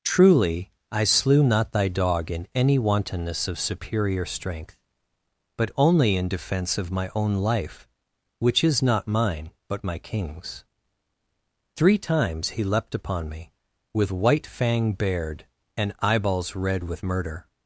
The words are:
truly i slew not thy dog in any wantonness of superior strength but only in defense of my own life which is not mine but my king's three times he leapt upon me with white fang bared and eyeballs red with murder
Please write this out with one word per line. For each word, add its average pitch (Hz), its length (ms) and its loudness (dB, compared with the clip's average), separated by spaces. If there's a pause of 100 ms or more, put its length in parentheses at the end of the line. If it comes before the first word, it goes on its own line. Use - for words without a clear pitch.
truly 107 680 4 (200)
i 110 120 0
slew 139 400 4
not 113 280 2
thy 98 160 0
dog 90 440 -2
in 85 240 -6
any 131 240 4
wantonness 98 680 -2
of 87 120 -6
superior 95 680 -2
strength - 520 -10 (800)
but 117 200 -2
only 139 400 4
in 92 120 0
defense 92 500 -4
of 90 140 -4
my 92 220 -2
own 107 220 0
life 98 520 -2 (520)
which 120 240 2
is 151 180 2
not 120 260 0
mine 98 440 -2 (160)
but 101 160 -6
my 85 140 -4
king's 82 680 -8 (1120)
three 196 220 6
times 95 520 -2
he 110 140 -4
leapt 104 320 -2
upon 85 340 -4
me 80 220 -10 (420)
with 101 180 2
white 113 360 2
fang 117 460 0
bared 87 520 -2 (300)
and 101 240 -4
eyeballs 101 560 0
red 95 280 -2
with 85 220 -8
murder 90 440 -4 (180)